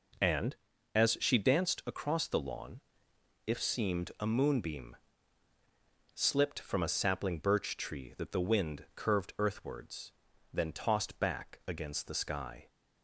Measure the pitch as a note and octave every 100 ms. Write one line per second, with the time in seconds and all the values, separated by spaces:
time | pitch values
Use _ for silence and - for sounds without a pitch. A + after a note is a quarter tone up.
0 | _ - F#3 D3+ A#2 - _ _ _ A2
1 | A2+ - - A#2+ G2+ D3+ F#3 - - -
2 | - D#3+ - E2 C2+ A#1 A#1+ A#2 _ _
3 | _ _ _ _ - A#2 - - G2+ F2
4 | F2 - G#2+ A#2 C#3+ C#3 E2 D2 A#1 -
5 | _ _ _ _ _ _ _ _ _ _
6 | _ - - C#3 C#3+ - - F#2+ E2 -
7 | G2 F#2+ G2 E2 G2 G2+ - - - D2
8 | B1 - E2 F#2+ F2+ A2 D#2+ D2 E2 -
9 | - G#2 F#2 - G#2 - - A#1+ A#1 -
10 | - _ _ _ _ E2+ E2 - - G#2+
11 | - - F#2+ - - - - D#2+ D2+ D2
12 | - - - D2+ B1+ A#1 - _ _ _